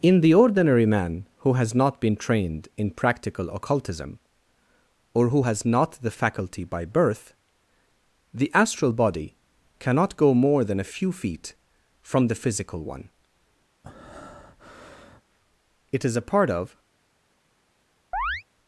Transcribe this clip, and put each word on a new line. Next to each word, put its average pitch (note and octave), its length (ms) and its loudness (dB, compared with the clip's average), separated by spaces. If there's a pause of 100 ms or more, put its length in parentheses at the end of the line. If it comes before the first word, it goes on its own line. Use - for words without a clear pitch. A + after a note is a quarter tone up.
In F3+ 200 6
the D#3+ 120 6
ordinary F3 540 6
man F#2+ 400 -2 (100)
who C3+ 160 0
has A#2+ 220 -2
not C3+ 260 0
been A2 140 2
trained F2+ 600 -4
in G#2 140 -4
practical G#2+ 600 -4
occultism E2 680 -6 (960)
or A#2+ 160 2
who C#3 140 2
has A#2+ 260 -2
not B2 280 0 (100)
the A2+ 80 -4
faculty G#2 520 -6
by F2 220 -8
birth, A2+ 480 -2 (1000)
the B2+ 220 -2
astral F3+ 400 2
body F#2 400 -2 (460)
cannot C#3 360 0
go C#3 200 4
more C3+ 280 4
than G2+ 160 -2
a F#2+ 120 -8
few F#2+ 200 -4
feet - 440 -10 (480)
from C3 240 0
the A2 80 -2
physical F#2+ 480 -6
one. C#2+ 260 -14 (2750)
It C3 120 -4
is A#2+ 100 -2
a A#2 80 -2
part G3 280 0
of F2+ 260 -6 (1900)